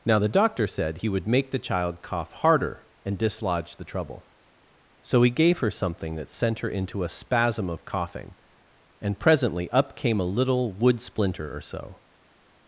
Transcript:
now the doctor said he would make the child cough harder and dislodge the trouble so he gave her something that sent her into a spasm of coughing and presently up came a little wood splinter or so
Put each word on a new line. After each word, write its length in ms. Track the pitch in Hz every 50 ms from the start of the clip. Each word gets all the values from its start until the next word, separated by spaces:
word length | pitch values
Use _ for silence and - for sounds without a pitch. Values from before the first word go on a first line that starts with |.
| _
now 140 | 113 110 104
the 100 | 104 107
doctor 360 | 113 190 214 220 - - 110
said 340 | 92 - - 85 80 80
he 120 | 82 - 110
would 180 | 98 95 85
make 240 | 104 120 135 135 -
the 80 | - 127
child 440 | - - 98 92 90 87 85 -
cough 300 | - - 98 85 80 -
harder 540 | - - - 160 165 139 95 69 52 - - _ _ _ _
and 140 | 98 101 87
dislodge 580 | 110 107 - - 110 98 87 85 82 - -
the 80 | - 87
trouble 400 | - - 95 82 71 65 - - _ _ _ _ _ _ _ _ _ _ _ _ _ _ _
so 200 | _ - - 120
he 80 | 120 123
gave 280 | 123 151 156 170 175 -
her 120 | 135 107
something 440 | - - 107 90 85 - - 80 80
that 160 | 80 71 -
sent 300 | - - 120 117 113 -
her 100 | - 107
into 340 | - 101 95 92 - 101 90
a 40 | 85
spasm 640 | - - - _ 123 117 120 120 110 - 98 90
of 140 | 85 80 _
coughing 520 | - - 95 87 - - 65 50 87 90 _ _ _ _ _ _ _ _ _ _ _ _ _
and 200 | 104 101 98 -
presently 500 | - 170 160 135 131 101 76 87 87 85
up 260 | - 131 143 - -
came 240 | - - 123 110 101
a 140 | 90 90 95
little 380 | 117 131 123 127 127 127 110
wood 280 | 95 98 117 123 120 113
splinter 540 | - - - - 104 95 87 - 78 71 65
or 60 | 76
so 400 | - - - - - - - - _ _ _ _ _ _ _ _ _ _ _ _ _